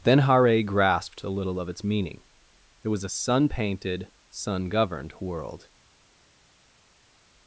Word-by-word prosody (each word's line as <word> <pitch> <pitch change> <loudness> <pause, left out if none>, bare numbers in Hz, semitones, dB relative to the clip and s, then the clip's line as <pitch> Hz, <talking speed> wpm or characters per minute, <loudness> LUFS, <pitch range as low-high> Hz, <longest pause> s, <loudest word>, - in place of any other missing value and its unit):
Then 130 +4 +8
Hare 125 -5 +6
grasped 100 -2 +1
a - - -6
little 95 -1 -3
of 90 -1 -6
its 90 +5 -10
meaning. 100 -5 -2 0.6
It 110 - -4
was 105 -3 -2
a 95 - -6
sun 130 +9 +2
painted, 95 -5 -4 0.2
sun 95 -3 -5
governed 90 -8 -1
world. 90 -4 -9
100 Hz, 130 wpm, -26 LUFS, 90-110 Hz, 0.6 s, Then